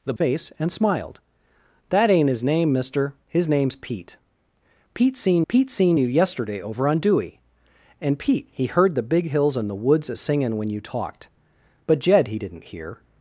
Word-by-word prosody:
The 135 - -3
face 145 +9 -1
and 165 +2 -2
smiled; 215 0 -1 0.7
"That 205 +4 +3
ain't 160 -7 +4
his 125 -2 -1
name, 155 +2 +1
Mister; 140 +2 -2
his 170 0 0
name's 140 -3 +1
Pete. 120 -9 -11 0.8
Pete 260 +2 +1
seen 180 -8 +2
pete 260 +2 +2
seen 185 -9 +2
you 130 -4 +2
yesterday 125 - 0
over 110 +7 -3
on 155 +2 +1
Dewey, 205 - 0 0.6
and 140 0 -1
Pete 270 - -1
he 130 - -3
heard 180 +6 +2
the 125 - -1
big 165 +8 -1
hills 145 -1 +1
and 110 -4 -3
the - - -7
woods 145 +10 +1
a - - -6
singin' 140 -7 +3
when 105 0 -4
you 105 0 -6
talked. - - -9 0.6
But 155 -2 +3
Jed 195 - +4
he 110 +1 -6
didn't 95 -6 -11
hear. - - -13
145 Hz, 185 wpm, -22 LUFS, 125-175 Hz, 0.8 s, ain't